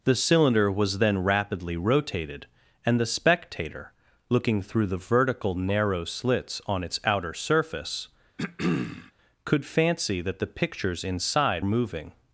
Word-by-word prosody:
The 130 - +4
cylinder 130 -6 +5
was 100 0 0
then 105 -2 +3
rapidly 95 -2 0
rotated 85 - -1 0.4
and 120 0 +3
the 115 - +2
spectator 115 - 0 0.4
looking 120 -4 +2
through 105 +3 -1
the 95 0 -3
vertical 120 +2 +1
narrow 95 -1 0
slits 85 +10 -2
on 100 -3 -2
its - - -4
outer 100 -6 0
surface, 160 - -1 1.4
could 150 -2 +1
fancy 160 - +1
that - - -5
the - - -2
pictures 90 -3 -3
inside 90 0 +1
moving. 115 +4 -2
105 Hz, 125 wpm, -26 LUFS, 90-125 Hz, 1.4 s, cylinder